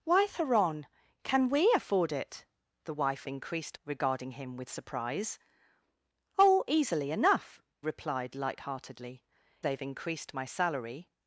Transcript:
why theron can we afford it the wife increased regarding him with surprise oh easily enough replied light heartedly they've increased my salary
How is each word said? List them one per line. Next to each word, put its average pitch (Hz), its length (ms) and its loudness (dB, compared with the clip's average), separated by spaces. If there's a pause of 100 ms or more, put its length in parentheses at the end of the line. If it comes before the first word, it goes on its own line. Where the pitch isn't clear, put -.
why 370 220 6
theron 202 600 0 (340)
can 262 260 2
we 302 280 4
afford 185 360 2
it - 340 -8 (400)
the 156 80 -6
wife 139 340 -2
increased 139 580 -8
regarding 131 460 -2
him 127 240 -10
with 127 160 -10
surprise 131 680 -6 (1000)
oh 381 300 8
easily 160 460 0
enough 269 500 0 (180)
replied 135 540 -4
light 135 260 -4
heartedly 127 600 -10 (380)
they've 135 220 -2
increased 139 520 -8
my 131 120 -6
salary 143 640 -4 (160)